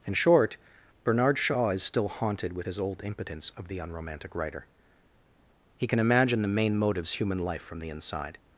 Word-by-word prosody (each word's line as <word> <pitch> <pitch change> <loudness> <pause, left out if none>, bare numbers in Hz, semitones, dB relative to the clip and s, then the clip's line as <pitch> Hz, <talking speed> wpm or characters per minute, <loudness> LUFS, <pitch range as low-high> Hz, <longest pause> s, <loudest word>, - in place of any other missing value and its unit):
In 100 - -4
short, 170 - +6 0.5
Bernard 125 +5 +4
Shaw 120 -3 +2
is 95 -1 -1
still 105 +1 +1
haunted 100 -5 -3
with 90 0 -7
his 90 - -6
old 95 +1 -4
impotence 100 -7 -6
of - - -13
the 95 -1 -7
unromantic 80 -2 -10
writer; - - -6 1.1
he - - -2
can 115 - +2
imagine 120 0 +5
the 105 - 0
main 105 +1 +2
motives 105 -6 +1
human 100 -4 -1
life 85 -3 -3
from 85 - -12
the 80 0 -8
inside. 75 0 -5
100 Hz, 180 wpm, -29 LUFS, 90-110 Hz, 1.1 s, short